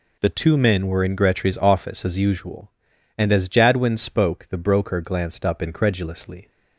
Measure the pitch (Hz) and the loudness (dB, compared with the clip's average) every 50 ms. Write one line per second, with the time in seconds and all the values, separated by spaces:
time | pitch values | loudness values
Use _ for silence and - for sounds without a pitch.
0 | _ _ _ _ - 101 - - - 160 156 143 127 113 104 92 95 95 95 95 | _ _ _ _ -2 -2 -2 0 2 2 2 4 4 2 2 2 0 0 0 0
1 | 92 95 98 95 101 95 92 - - 95 95 - - 101 98 95 - - 98 - | 0 0 0 2 2 2 2 0 -2 -4 -2 2 4 4 4 2 0 -10 -10 -6
2 | - 95 87 95 98 101 98 90 - 90 78 76 98 _ _ _ _ _ _ _ | -6 -4 -2 0 0 0 0 -2 -6 -12 -14 -14 -18 _ _ _ _ _ _ _
3 | _ _ _ - 107 104 101 98 92 92 - 117 113 120 127 127 123 120 113 110 | _ _ _ -2 2 2 2 2 0 2 4 4 6 6 4 2 0 0 -2 -2
4 | - - _ 113 104 - 90 _ - _ - 87 87 101 98 101 98 - 92 87 | -6 -4 _ 0 0 0 0 _ -8 _ -10 -4 0 2 2 2 0 -2 -6 -6
5 | 85 - 92 90 87 85 - - - 92 85 - 87 82 80 - 110 104 95 92 | -4 -4 -4 -4 -4 -4 -6 -4 -4 -4 -4 -4 -6 -8 -4 0 0 0 0 -2
6 | 90 80 78 - - - 87 90 - _ _ _ _ _ _ | -8 -10 -10 -12 -14 -16 -16 -18 -18 _ _ _ _ _ _